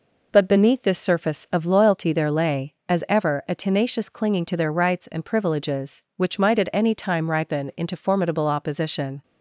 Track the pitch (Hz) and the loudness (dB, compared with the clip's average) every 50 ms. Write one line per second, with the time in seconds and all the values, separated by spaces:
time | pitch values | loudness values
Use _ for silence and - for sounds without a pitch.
0 | _ _ _ _ _ _ - 202 190 185 202 196 202 226 262 247 - 202 185 - | _ _ _ _ _ _ 4 4 4 6 4 6 6 4 4 2 0 -2 -2 0
1 | - - 175 165 - 160 147 - - _ - 170 160 170 185 196 214 214 196 - | 0 0 0 0 0 -4 -4 -4 -6 _ -4 -2 0 2 4 4 6 4 2 2
2 | - 170 151 165 151 151 147 156 165 160 143 135 135 147 _ _ _ - 180 165 | 0 0 0 0 0 0 0 0 0 0 0 -2 -4 -8 _ _ _ -2 -2 -2
3 | - - 196 214 202 165 143 139 - - 175 - - 196 190 202 226 240 - 233 | 0 0 0 0 2 0 -2 -2 -4 -6 -6 -4 -2 0 2 2 2 0 -2 -4
4 | 214 - _ - 220 214 208 180 170 - 180 170 160 156 151 175 175 180 180 175 | -6 -6 _ -4 -2 0 0 0 -2 -2 -2 -2 -2 -2 0 0 0 0 0 -2
5 | - - - 160 156 - - 220 208 175 156 147 - 151 139 135 135 139 - - | -6 -10 -8 -10 -6 -2 -2 0 0 0 -2 -2 -2 -4 -4 -4 -6 -8 -12 -18
6 | _ _ _ - 185 180 - - 196 208 233 214 190 - - 202 220 226 220 - | _ _ _ -2 -2 -2 0 0 2 2 4 2 0 0 0 0 2 2 0 0
7 | - 190 175 165 160 160 160 156 156 _ 156 143 139 139 - - 165 165 185 - | -2 -2 -2 0 0 0 0 -2 -2 _ -4 -4 -4 -6 -6 -6 -6 -6 -6 -4
8 | - 190 196 196 180 160 156 160 151 151 147 147 _ 156 143 - 160 156 - - | -2 0 0 2 0 0 0 0 0 0 0 -2 _ -4 -4 -2 -2 -2 -2 -4
9 | 143 135 135 143 _ _ _ _ | -4 -6 -8 -12 _ _ _ _